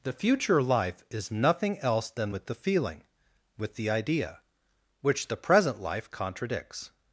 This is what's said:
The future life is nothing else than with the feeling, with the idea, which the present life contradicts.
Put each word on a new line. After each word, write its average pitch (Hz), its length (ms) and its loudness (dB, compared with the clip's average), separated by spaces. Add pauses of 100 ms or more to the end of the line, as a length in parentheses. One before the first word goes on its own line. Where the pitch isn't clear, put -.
The 127 100 -4
future 202 520 2
life 113 480 2
is 107 200 -6
nothing 165 480 2
else 113 300 0
than 104 240 -4
with 98 160 -6
the 123 80 -6
feeling, 135 500 -2 (540)
with 107 160 -6
the 107 160 -2
idea, 110 500 -2 (640)
which 139 260 0
the 110 80 -4
present 170 420 2
life 92 320 -6
contradicts. 98 800 -8 (220)